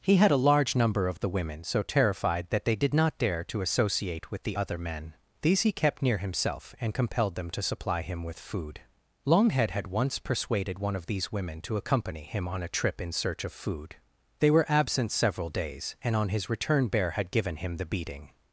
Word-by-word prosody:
He 195 +2 +6
had 200 +2 +7
a 135 0 +4
large 145 -3 +5
number 110 -6 +3
of 90 -2 -4
the 100 - -1
women 85 -4 -4
so 105 +5 0
terrified 95 -9 +2
that 105 - 0
they 115 - +3
did 140 +6 +1
not 160 +1 +3
dare 90 -9 0
to 105 - -4
associate 95 -4 0
with - - -7
the 100 - -4
other 100 -4 -3
men; 80 -2 -7 0.3
these 180 +6 +4
he 220 -2 +3
kept 155 -7 0
near 120 -6 +3
himself 95 -1 -3
and 110 -2 -2
compelled 115 -6 0
them 85 -2 -6
to - - -4
supply 85 -1 -1
him 85 -2 -6
with 85 0 -8
food. 80 -7 -7 0.5
Longhead 165 - +5
had 100 -1 -4
once 125 +8 0
persuaded 100 -6 -2
one 100 0 -2
of 85 -3 -6
these 95 -2 -3
women 90 -6 -5
to 110 - -3
accompany 100 - -1
him 90 +3 -5
on 90 0 -4
a 85 - -5
trip - - -1
in 85 -1 -5
search - - -2
of - - -5
food. 75 0 -7 0.4
They 150 0 +6
were 160 -1 +7
absent 150 -6 +2
several 95 -7 +1
days, - - -5
and 120 -3 0
on 105 -2 +1
his 100 -1 -2
return, 130 +4 +2
Bear 100 -5 +1
had 95 -1 -4
given 95 -8 0
him 85 +1 -5
the 95 - -5
beating. 80 -5 -6
100 Hz, 215 wpm, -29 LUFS, 85-125 Hz, 0.5 s, had